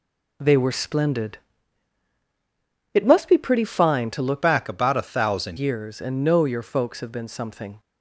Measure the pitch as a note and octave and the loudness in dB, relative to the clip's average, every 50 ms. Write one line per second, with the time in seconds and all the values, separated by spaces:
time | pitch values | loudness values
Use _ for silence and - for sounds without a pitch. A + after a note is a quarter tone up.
0 | _ _ _ _ _ _ _ _ C#3 C#3+ C#3+ C3+ B2+ C3 A#2+ - - - - D3+ | _ _ _ _ _ _ _ _ 4 4 4 4 4 0 -2 -4 -8 -4 -2 0
1 | D3+ D3 C3+ A#2+ A2 G#2+ - - _ _ _ _ _ _ _ _ _ _ _ _ | 0 0 -2 -2 -4 -6 -10 -16 _ _ _ _ _ _ _ _ _ _ _ _
2 | _ _ _ _ _ _ _ _ _ _ _ _ _ _ _ _ _ _ _ G3+ | _ _ _ _ _ _ _ _ _ _ _ _ _ _ _ _ _ _ _ 0
3 | F3+ A3+ D4+ - - - F#4 - - - B3+ A#3 A3+ - - - F3 D#3+ D3 B2+ | 6 6 4 4 6 4 2 2 4 0 0 0 0 -2 2 2 2 4 4 0
4 | A#2 A2+ - - B2+ B2+ C#3 - - E3+ D#3 B2 - - G2+ F#2+ B2 B2+ C#3 B2+ | -2 -4 -4 -4 -2 -2 -2 0 2 2 2 2 -2 -6 -4 0 0 0 0 -2
5 | - - - B2+ A2 G#2+ G2+ F#2+ - G#2 E2+ - C#3 C#3 B2 A2 G#2+ G#2+ A2 - | -4 -4 -2 0 0 0 0 -2 -4 -8 -8 -4 -4 -4 -4 -4 -8 -12 -12 -10
6 | - B2+ C3 C3+ C#3 D#3 E3+ E3+ D#3 C3+ A#2+ A#2 A2+ - - C#3+ B2 A#2+ - - | -8 -6 -4 -2 0 2 2 2 2 0 -2 -6 -8 -4 -4 -4 -4 -4 -6 -12
7 | B2 A#2 A#2+ A#2+ A2+ A2 - - B2 A2 - - A#2 G2+ G2+ A2 _ _ _ _ | -12 -10 -8 -10 -10 -10 -10 -10 -10 -10 -8 -10 -12 -12 -12 -16 _ _ _ _